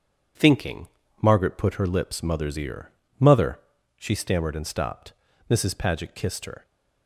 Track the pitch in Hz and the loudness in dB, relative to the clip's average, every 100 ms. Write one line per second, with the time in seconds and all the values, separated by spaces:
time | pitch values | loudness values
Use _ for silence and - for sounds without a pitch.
0 | _ _ _ _ 156 131 - - 80 _ | _ _ _ _ 4 4 -2 -12 -16 _
1 | _ _ 113 107 90 - 101 - 95 90 | _ _ 4 4 2 -2 -4 -2 -2 -2
2 | - - 82 82 76 76 69 50 - _ | -4 -6 -4 -2 -4 -6 -8 -10 -16 _
3 | _ _ 135 135 69 - _ _ _ _ | _ _ 6 6 4 -4 _ _ _ _
4 | - 104 - 90 80 76 78 - 65 - | -4 -4 0 -2 -2 -6 -8 -6 -6 -8
5 | - _ _ _ _ 117 101 - 98 82 | -20 _ _ _ _ -2 0 -2 -4 -4
6 | 85 - 92 - - - _ _ _ _ | -6 -6 -8 -6 -14 -16 _ _ _ _